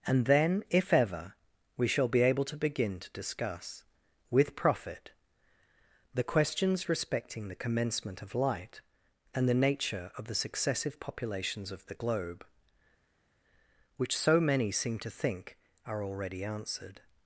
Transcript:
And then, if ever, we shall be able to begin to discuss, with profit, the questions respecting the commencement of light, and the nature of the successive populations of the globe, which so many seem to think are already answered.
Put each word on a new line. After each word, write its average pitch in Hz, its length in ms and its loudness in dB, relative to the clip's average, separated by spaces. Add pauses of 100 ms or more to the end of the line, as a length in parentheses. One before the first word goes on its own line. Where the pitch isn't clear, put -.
And 131 200 4
then, 156 440 4
if 185 240 4
ever, 95 420 2 (420)
we 123 100 2
shall 131 200 2
be 120 140 4
able 131 240 4
to 151 120 -10
begin 123 420 -2
to - 120 -14
discuss, - 720 -8 (460)
with 139 260 4
profit, - 560 0 (1000)
the 123 100 0
questions 180 640 0
respecting 117 580 -4
the 92 80 -8
commencement 117 680 -2
of 101 140 -12
light, 120 460 -2 (520)
and 127 140 2
the 123 60 4
nature 127 640 0
of 110 80 -10
the 113 100 -6
successive - 640 -4
populations 98 720 -6
of 95 140 -12
the - 100 -10
globe, 95 500 -4 (1500)
which - 200 0
so 165 240 4
many 135 320 2
seem 113 280 -4
to 113 100 -8
think - 480 -6 (280)
are 107 180 -4
already 95 400 -6
answered. 104 580 -8 (240)